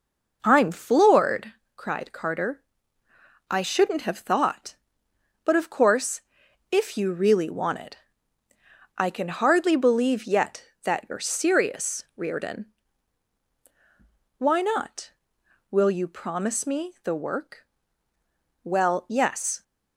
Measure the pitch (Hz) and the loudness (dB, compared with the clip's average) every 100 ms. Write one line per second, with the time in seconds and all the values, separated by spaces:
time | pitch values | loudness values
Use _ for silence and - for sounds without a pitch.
0 | _ _ _ _ 220 277 185 - - 262 | _ _ _ _ 4 4 4 -4 0 6
1 | 427 269 - - 214 _ _ - - - | 8 6 4 -4 -10 _ _ -14 -8 -8
2 | - - 165 160 190 277 _ _ _ _ | -10 -8 -6 -4 -6 -8 _ _ _ _
3 | _ _ _ _ _ 190 190 - 392 320 | _ _ _ _ _ -6 -4 0 2 0
4 | 208 185 - 202 - - - _ _ _ | -4 -8 -2 0 0 -4 -16 _ _ _
5 | _ _ _ _ - 330 330 - 226 233 | _ _ _ _ 0 0 0 2 4 4
6 | - - _ _ _ _ _ 381 440 - | -2 -10 _ _ _ _ _ 0 0 -4
7 | 196 175 202 202 160 - 170 - - - | -4 0 2 4 2 -4 -4 -4 -10 -20
8 | _ _ _ _ _ _ _ _ _ - | _ _ _ _ _ _ _ _ _ -4
9 | 185 - 175 170 247 349 349 311 247 233 | -4 -2 -8 0 2 4 2 4 4 4
10 | 247 240 190 196 156 - - _ - 170 | 0 -2 0 0 0 -8 -20 _ -4 -4
11 | - - - - 330 359 170 - - - | -6 -10 -8 -2 2 2 0 -4 -8 -8
12 | - - 165 160 - - 208 _ _ _ | -14 -10 -8 -6 -8 -12 -16 _ _ _
13 | _ _ _ _ _ _ _ _ _ _ | _ _ _ _ _ _ _ _ _ _
14 | _ _ _ _ 269 330 381 453 - - | _ _ _ _ 0 2 0 -4 -6 -14
15 | - _ _ _ _ _ _ 196 196 180 | -18 _ _ _ _ _ _ 2 2 0
16 | 180 - - 175 202 - 285 277 349 _ | -6 -6 -6 -4 -4 -4 -4 -6 -6 _
17 | - 160 147 254 302 - _ _ _ _ | -6 -6 -4 -6 -8 -20 _ _ _ _
18 | _ _ _ _ _ _ 175 190 180 180 | _ _ _ _ _ _ -4 0 2 0
19 | _ 240 247 - - - _ _ _ | _ -2 -2 -2 -8 -8 _ _ _